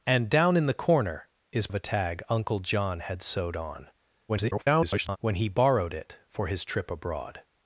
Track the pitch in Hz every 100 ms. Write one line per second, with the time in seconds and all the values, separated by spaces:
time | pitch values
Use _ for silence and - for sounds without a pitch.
0 | - 127 110 151 175 175 147 - - 160
1 | 101 78 - _ _ 120 104 98 - 104
2 | 87 87 - 113 107 104 92 104 98 87
3 | - 92 - - 87 85 80 73 67 _
4 | _ _ - 107 110 101 - 156 165 101
5 | - 98 110 95 110 98 131 123 87 80
6 | - - _ - 92 95 - 107 - 85
7 | 87 76 57 - _ _